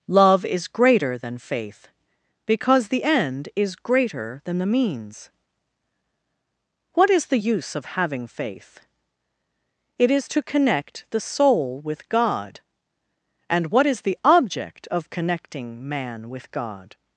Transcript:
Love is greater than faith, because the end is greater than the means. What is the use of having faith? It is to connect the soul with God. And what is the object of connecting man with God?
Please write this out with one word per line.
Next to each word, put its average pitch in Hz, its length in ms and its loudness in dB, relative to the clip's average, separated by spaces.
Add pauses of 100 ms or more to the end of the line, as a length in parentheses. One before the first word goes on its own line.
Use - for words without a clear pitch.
Love 190 380 6
is 175 220 -4
greater 202 500 2
than 120 200 -8
faith, 113 500 -8 (580)
because 240 420 2
the 254 160 -2
end 147 540 0
is 196 200 -2
greater 147 680 -2
than 175 140 -4
the 185 80 -2
means. 175 640 -2 (1600)
What 381 160 6
is 370 160 4
the 262 120 2
use 208 400 -2
of 139 100 -6
having 143 420 -4
faith? - 520 -10 (1200)
It 247 140 4
is 277 160 0
to 302 140 -2
connect 254 680 -2
the 220 100 -2
soul 151 640 0
with 151 280 -8
God. 143 500 -2 (920)
And 165 220 0
what 262 140 4
is 269 160 0
the 196 220 -2
object 220 640 2
of 175 220 -4
connecting 135 760 -6
man 123 400 -6
with 127 240 -12
God? 101 460 -10 (200)